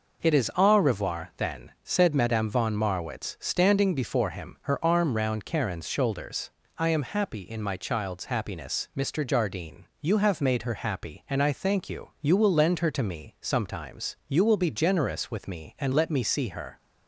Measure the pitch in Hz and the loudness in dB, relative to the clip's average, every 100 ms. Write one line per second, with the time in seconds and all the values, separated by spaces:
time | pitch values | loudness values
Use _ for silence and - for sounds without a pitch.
0 | _ _ 170 151 117 - 196 214 151 101 | _ _ 4 4 2 4 6 6 4 2
1 | 95 85 82 - 98 69 60 _ - - | 0 -2 -8 -4 -4 -4 -14 _ -4 2
2 | 175 143 120 113 110 123 113 107 107 92 | 4 4 2 2 2 2 0 2 0 0
3 | 82 135 - - - - 185 202 196 143 | -4 -8 -10 -10 -4 2 4 4 2 0
4 | 120 127 98 92 71 - - 139 165 170 | 0 0 0 -2 -10 -8 -4 0 2 2
5 | 170 113 110 110 - 165 110 85 - - | 2 2 0 -2 -2 -2 0 -2 -4 0
6 | 123 90 65 - - _ _ - 165 156 | 0 0 -6 -8 -10 _ _ -4 0 0
7 | 131 208 208 107 92 113 104 95 - 117 | 0 -2 -2 -6 -6 -4 -4 -4 -2 -2
8 | 98 90 - 120 107 87 65 - - 135 | -2 -6 -4 -4 -2 -8 -6 -6 -6 -6
9 | 139 - 135 131 107 95 82 - - _ | -4 -4 0 0 0 -4 -8 -14 -20 _
10 | 147 208 208 185 135 127 123 - 110 95 | 0 2 2 2 0 0 -2 -4 -4 -4
11 | 80 76 - 139 147 139 190 202 - 175 | -8 -12 -4 0 0 0 0 -2 -2 -8
12 | - _ 143 196 214 156 160 180 170 139 | -10 _ 2 4 4 4 4 2 0 0
13 | 107 82 71 _ - 131 101 87 69 55 | -2 -4 -10 _ -2 -2 -2 -6 -10 -10
14 | - - _ 135 214 202 175 110 165 190 | -10 -10 _ 2 4 2 0 0 2 2
15 | 113 80 - 107 - 85 78 - 139 139 | 0 -2 -6 -6 -6 -8 -10 -4 0 0
16 | 165 143 117 - 117 82 67 - _ _ | 2 0 0 -2 -4 -6 -10 -14 _ _